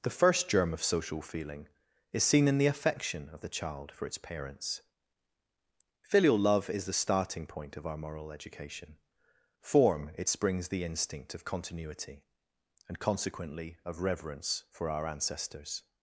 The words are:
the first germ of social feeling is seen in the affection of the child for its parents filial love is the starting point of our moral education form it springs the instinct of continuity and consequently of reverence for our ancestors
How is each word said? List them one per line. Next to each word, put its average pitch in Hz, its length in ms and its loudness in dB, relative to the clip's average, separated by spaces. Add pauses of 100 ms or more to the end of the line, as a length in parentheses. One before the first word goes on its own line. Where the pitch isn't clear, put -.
the 127 60 0
first - 400 4
germ 90 240 4
of 82 80 -6
social 80 400 0
feeling 73 460 -8 (440)
is 110 120 0
seen 147 240 6
in 139 100 4
the 139 80 4
affection 110 640 -2
of 78 140 -14
the - 80 -8
child 71 420 -6
for - 140 -8
its 76 120 -8
parents 69 640 -8 (1200)
filial 160 360 6
love 101 300 4
is 98 160 -2
the 95 80 -4
starting 95 520 0
point 73 300 -10
of 76 100 -10
our 78 120 -4
moral 78 340 -8
education 76 680 -12 (640)
form 82 560 6
it 92 140 -2
springs 92 400 0
the 90 160 -2
instinct 80 500 -6
of 82 80 -12
continuity 80 840 -8 (600)
and 90 100 -8
consequently 82 880 -2
of 85 160 -6
reverence 80 720 -2
for 82 180 -4
our 78 160 -2
ancestors 76 800 -6 (200)